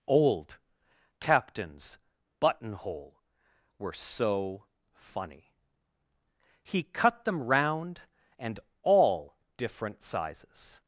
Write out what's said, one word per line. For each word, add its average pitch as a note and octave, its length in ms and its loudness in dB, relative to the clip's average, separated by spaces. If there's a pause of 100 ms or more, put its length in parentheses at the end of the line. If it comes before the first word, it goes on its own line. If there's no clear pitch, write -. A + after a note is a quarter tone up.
Old C3+ 500 2 (640)
Captain's F#2+ 760 -2 (420)
buttonhole G2 800 -4 (580)
were F#2 140 -6
so G2 720 -4 (260)
funny. - 640 -14 (1080)
He F3+ 200 -2
cut - 420 0
them F3 180 -4
round D#3 600 0 (360)
and A2+ 220 -8 (220)
all B2 540 4 (200)
different G#2+ 460 -6
sizes. - 720 -10 (120)